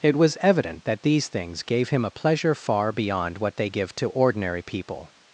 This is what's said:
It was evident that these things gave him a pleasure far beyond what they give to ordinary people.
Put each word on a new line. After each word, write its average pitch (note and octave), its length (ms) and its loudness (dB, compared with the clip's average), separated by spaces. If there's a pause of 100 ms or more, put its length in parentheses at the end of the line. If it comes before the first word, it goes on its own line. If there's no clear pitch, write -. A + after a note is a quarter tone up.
It D3+ 140 4
was D#3 260 4
evident C3+ 440 2
that A2 180 -2
these D3+ 260 2
things E2+ 320 -8
gave A#2+ 280 -2
him C3 140 2
a G2+ 80 -2
pleasure D#3 440 2
far G#2+ 360 0
beyond G2 460 -2
what G#2 200 -2
they G#2+ 120 -2
give F#2+ 280 -4
to B2 120 -2
ordinary G2+ 540 0
people. E2+ 480 -10 (240)